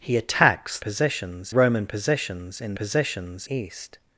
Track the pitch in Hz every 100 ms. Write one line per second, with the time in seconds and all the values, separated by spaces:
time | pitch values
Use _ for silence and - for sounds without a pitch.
0 | - 120 - - 151 90 - - - 104
1 | 151 - 92 90 95 120 127 117 101 107
2 | 101 151 - 90 90 - 113 98 104 147
3 | 139 101 90 90 - 135 92 - - -
4 | _